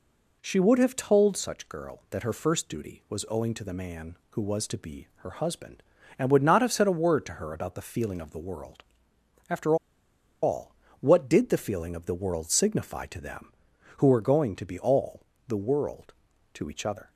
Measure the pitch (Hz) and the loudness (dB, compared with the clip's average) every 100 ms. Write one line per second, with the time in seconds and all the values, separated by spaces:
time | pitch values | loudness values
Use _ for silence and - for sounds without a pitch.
0 | _ _ _ _ - 190 185 254 254 - | _ _ _ _ -2 2 4 6 4 0
1 | - 208 208 190 - - - 76 69 - | 2 4 4 0 -8 -10 -12 -12 -12 -14
2 | _ 98 120 107 156 165 - - - - | _ -4 -4 -2 0 0 -4 -10 -10 -16
3 | _ 104 - 110 117 113 98 90 90 82 | _ -8 -4 -2 -2 -4 -8 -8 -8 -10
4 | 80 85 _ - 101 104 - - 85 71 | -12 -16 _ -6 -4 -4 -4 -8 -10 -16
5 | 73 _ 92 - 160 165 - - _ _ | -18 _ -16 -6 -6 -6 -16 -20 _ _
6 | - - 131 139 143 196 247 - 202 170 | -20 -4 4 6 6 6 4 2 2 2
7 | 170 143 - 90 80 80 90 - - - | 2 2 -2 -10 -10 -6 -8 -8 -8 -4
8 | 113 90 78 80 87 82 67 - _ _ | -4 -4 -10 -10 -10 -10 -12 -18 _ _
9 | _ _ _ _ _ 170 156 160 _ _ | _ _ _ _ _ -4 2 0 _ _
10 | _ _ _ _ 147 73 - _ _ _ | _ _ _ _ -2 -2 -10 _ _ _
11 | 131 175 131 165 254 170 - 92 82 85 | 6 6 8 4 4 -2 0 -4 -4 -8
12 | - 87 98 85 80 - 208 - - 69 | -6 -4 -2 -4 0 0 2 0 -6 -10
13 | 64 - 73 - - _ _ _ - - | -10 -12 -12 -14 -16 _ _ _ -20 2
14 | 139 123 104 147 131 87 98 90 117 135 | 4 4 4 2 2 -4 -10 -4 2 2
15 | - - _ _ - 104 101 147 101 60 | 0 -12 _ _ -6 -4 -2 -2 -2 -8
16 | - _ _ _ _ - 76 - 110 101 | -20 _ _ _ _ -10 -10 -6 -6 -6
17 | - | -12